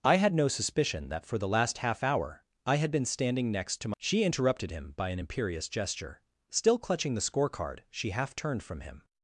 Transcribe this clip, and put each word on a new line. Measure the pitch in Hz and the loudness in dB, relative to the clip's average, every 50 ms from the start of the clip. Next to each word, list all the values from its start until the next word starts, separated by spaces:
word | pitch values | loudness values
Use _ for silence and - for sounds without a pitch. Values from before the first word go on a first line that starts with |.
| - | 6
I | 139 165 | 6 6
had | 190 202 208 175 | 6 6 4 4
no | 156 147 | 4 4
suspicion | 135 - - 107 - - - 143 - - 78 71 65 | 2 2 0 -4 0 2 2 0 2 -2 -6 -6 -4
that | 76 82 - | -6 -6 -4
for | - 120 | -4 -2
the | 107 101 | -2 0
last | 98 104 110 120 117 - | 2 4 4 2 2 0
half | - - 120 110 - - | -2 -2 -2 -2 0 0
hour | 135 143 110 76 69 - - _ _ _ _ _ | 0 2 0 0 -2 -8 -16 _ _ _ _ _
I | 127 139 | 0 2
had | 147 156 156 | 2 2 0
been | 151 147 127 | 0 0 0
standing | - - - 135 123 127 131 123 117 | 0 -2 0 0 0 2 0 0 0
next | 104 95 90 - - - | 0 -2 -2 -4 -6 -6
to | - 110 | -4 -6
my" | 104 _ | -6 _
She | - - 180 220 214 | -2 0 2 2 2
interrupted | 180 - - 127 127 127 - - - | 2 2 4 2 2 2 2 -4 -6
him | 82 80 69 71 69 | -6 -8 -10 -10 -6
by | - 95 92 | -4 -2 -2
an | 92 | -2
imperious | 90 85 - - 127 117 95 85 80 - | -4 -4 -4 -4 -2 -2 -2 -2 -4 -6
gesture. | - - 113 101 - - - - 69 67 _ _ _ _ _ _ _ | -4 -4 -4 -4 -4 -4 -8 -8 -12 -14 _ _ _ _ _ _ _
Still | - - - 226 233 240 | -4 2 4 4 4 4
clutching | - - 185 160 - 147 123 | 2 -2 -2 0 0 -2 0
the | 107 | 0
scorecard | - - - 139 143 139 - - 85 71 65 - _ _ | -2 0 2 2 2 2 0 -4 -6 -6 -6 -10 _ _
she | - - - 101 | -10 -6 -4 -2
half | 92 120 135 135 - | -2 -2 -4 -4 -6
turned | - - 156 135 104 - | -6 -4 -4 -4 -4 -4
from | - 90 76 | -8 -10 -10
him. | 69 69 67 71 _ _ _ _ | -10 -12 -14 -16 _ _ _ _